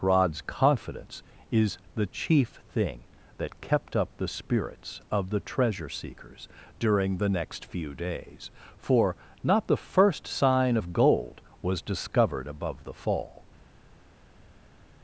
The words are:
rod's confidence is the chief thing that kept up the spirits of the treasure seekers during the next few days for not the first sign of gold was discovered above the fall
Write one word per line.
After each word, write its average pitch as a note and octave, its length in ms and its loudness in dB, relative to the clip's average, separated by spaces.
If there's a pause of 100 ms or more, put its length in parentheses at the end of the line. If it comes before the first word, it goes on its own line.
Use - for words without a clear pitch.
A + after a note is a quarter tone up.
rod's F#2 400 2
confidence - 800 -2 (280)
is A2 280 2 (180)
the G#2+ 120 0
chief - 540 0 (120)
thing D#2 300 -2 (340)
that - 220 -6
kept - 360 -2
up G2 220 0
the F#2+ 100 -2
spirits - 840 -6
of G2 200 0
the G#2 100 -2
treasure F#2+ 500 -2
seekers - 580 -14 (320)
during G2 380 2
the G2+ 120 0
next F2 360 -2
few D2+ 300 -6
days D#2 560 -8 (260)
for A2 380 2 (280)
not F3+ 240 2
the A2 100 2
first - 500 2
sign B2+ 500 2
of F2 160 -2
gold F#2+ 500 2 (200)
was F#2 200 -2
discovered F2 680 -2
above D2 360 -8
the C2 100 -12
fall - 540 -6 (1600)